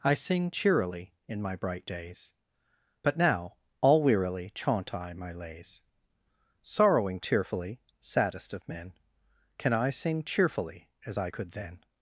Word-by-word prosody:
I 140 +1 +5
sing 180 +2 +4
cheerily 90 - +1
In 105 -2 -7
my 95 -2 -4
bright 90 -1 -6
days, 85 -1 -8 0.7
But 145 +1 +1
now 115 - +2 0.2
all 145 +4 +7
wearily 95 -8 +1
Chaunt 110 -9 -2
I 90 0 -7
my 90 0 -10
lays; 85 -1 -9 0.8
Sorrowing 110 - +4
tearfully, 90 +6 -2 0.2
Saddest - - +2
of - - -10
men, 85 +2 -11 0.6
Can - - +1
I 120 +4 +2
sing 160 +3 +2
cheerfully, 155 - -1 0.2
As - - -3
I - - -2
could 85 - -9
then? 90 -4 -11
95 Hz, 140 wpm, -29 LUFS, 90-145 Hz, 0.8 s, all